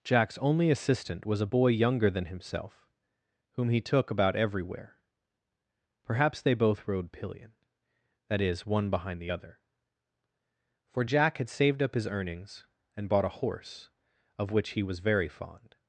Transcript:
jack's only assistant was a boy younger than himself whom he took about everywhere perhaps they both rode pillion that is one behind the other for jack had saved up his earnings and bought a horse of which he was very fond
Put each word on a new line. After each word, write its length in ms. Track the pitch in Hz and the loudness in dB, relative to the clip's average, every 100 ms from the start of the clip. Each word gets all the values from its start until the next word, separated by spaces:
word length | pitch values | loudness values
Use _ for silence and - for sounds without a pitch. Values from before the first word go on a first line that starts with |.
jack's 340 | - 123 110 - | 4 4 4 0
only 320 | 139 160 170 | 0 2 4
assistant 560 | 143 - 127 - 87 - | 2 2 0 0 -8 -2
was 140 | 104 | -2
a 60 | |
boy 220 | 104 123 127 | 0 4 4
younger 400 | 113 117 127 107 | 4 2 4 2
than 180 | 90 85 | 2 -6
himself 640 | 92 - 85 82 _ _ _ _ _ _ _ _ | -10 -8 -8 -8 _ _ _ _ _ _ _ _
whom 160 | - 120 | -4 0
he 120 | 117 | 0
took 300 | - 139 - | 2 0 2
about 260 | 101 95 98 | 2 2 2
everywhere 580 | 113 98 87 104 98 _ _ _ _ _ _ _ _ _ _ _ | -2 -2 -6 -10 -14 _ _ _ _ _ _ _ _ _ _ _
perhaps 360 | - 117 151 - | -6 0 0 0
they 140 | 139 | -2
both 320 | 117 110 104 - | 4 2 2 -2
rode 240 | 95 87 | -4 -4
pillion 420 | - 95 - 92 _ _ _ _ _ _ _ _ | -10 -12 -12 -18 _ _ _ _ _ _ _ _
that 140 | 104 | 0
is 240 | 95 87 107 | 0 -2 -2
one 240 | 104 101 | 0 0
behind 320 | 92 92 87 | -2 -4 -8
the 100 | 85 | -6
other 300 | 85 76 - _ _ _ _ _ _ _ _ _ _ _ _ _ | -6 -8 -20 _ _ _ _ _ _ _ _ _ _ _ _ _
for 160 | 127 | -4
jack 340 | 117 143 156 - | 0 2 2 0
had 120 | 123 | -8
saved 340 | - 143 139 | 2 2 2
up 100 | 135 | -2
his 140 | 123 107 | -2 -2
earnings 580 | 101 90 85 101 - _ _ _ - | -4 -4 -8 -12 -20 _ _ _ -10
and 100 | 101 | 0
bought 180 | 101 | 2
a 120 | 95 - | 2 -2
horse 540 | 120 90 - - - _ _ _ _ - | -4 -4 -12 -20 -20 _ _ _ _ -8
of 120 | 104 | 0
which 200 | 107 - | 0 0
he 120 | 113 | -4
was 160 | 98 90 | -4 -2
very 300 | 101 104 80 | 0 2 0
fond 460 | - 85 80 _ _ | -8 -14 -14 _ _